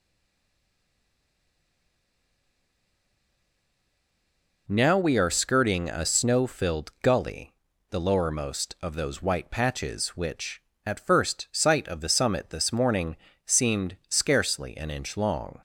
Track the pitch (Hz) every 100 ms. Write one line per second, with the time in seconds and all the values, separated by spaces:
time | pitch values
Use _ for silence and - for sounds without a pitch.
0 | _ _ _ _ _ _ _ _ _ _
1 | _ _ _ _ _ _ _ _ _ _
2 | _ _ _ _ _ _ _ _ _ _
3 | _ _ _ _ _ _ _ _ _ _
4 | _ _ _ _ _ _ - 101 139 190
5 | 170 120 87 - - 131 117 90 85 58
6 | 82 - 117 123 127 - 90 80 76 _
7 | 127 123 67 - - _ _ _ _ 92
8 | 90 95 82 76 71 69 - - 90 78
9 | 71 71 92 87 - - 123 - 71 53
10 | - - 82 - - - _ _ - 104
11 | - 180 - - - - 151 151 - 82
12 | 82 - 127 90 - 80 - 113 127 101
13 | 82 78 - _ - - 120 104 92 92
14 | _ - - 135 - - 67 53 78 71
15 | 69 - 107 76 50 -